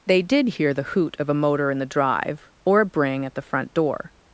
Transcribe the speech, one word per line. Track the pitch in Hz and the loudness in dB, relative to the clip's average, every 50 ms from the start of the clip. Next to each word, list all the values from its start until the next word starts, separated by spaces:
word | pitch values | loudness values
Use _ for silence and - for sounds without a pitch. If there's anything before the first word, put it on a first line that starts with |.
| _ | _
They | - 185 180 | 4 2 2
did | 180 180 269 285 277 233 | 4 2 2 2 2 0
hear | - - 151 143 139 | 0 0 0 0 0
the | 139 135 | 0 -4
hoot | - - 196 165 143 - - | -2 0 0 0 0 -2 -6
of | 147 143 | -2 0
a | 147 | 0
motor | 147 147 147 147 143 143 139 | 2 2 2 2 2 0 0
in | 139 135 | -2 -2
the | 135 | -4
drive | 131 - 147 139 131 120 76 - - 151 151 - - _ _ _ | -2 0 0 2 2 0 0 -2 -4 -6 -8 -12 -20 _ _ _
or | 180 196 208 | 2 4 4
a | 214 | 2
bring | 185 - 160 143 135 135 135 135 | 2 0 0 0 0 0 -4 -6
at | 131 _ | -6 _
the | 139 | -10
front | 139 - - 135 131 - _ | -8 -4 -4 -4 -4 -2 _
door. | 165 160 147 - - - - _ _ _ _ | -2 0 0 -2 -4 -10 -14 _ _ _ _